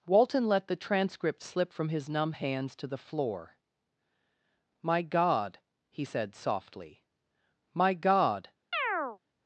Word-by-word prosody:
Walton 235 +6 +6
let 195 -2 +3
the 180 - 0
transcript 190 -3 -1
slip 180 -1 -1
from 160 -2 -3
his 155 -2 -3
numb 155 +1 0
hands 135 -4 -3
to 145 - -8
the 135 0 -6
floor. 145 +2 -5 1.2
"My 170 +1 +2
God," 170 - +2 0.3
he - - -6
said - - -4
softly. - - -6 0.7
"My 185 +3 +4
God!" 190 +3 +3
170 Hz, 120 wpm, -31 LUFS, 150-190 Hz, 1.2 s, Walton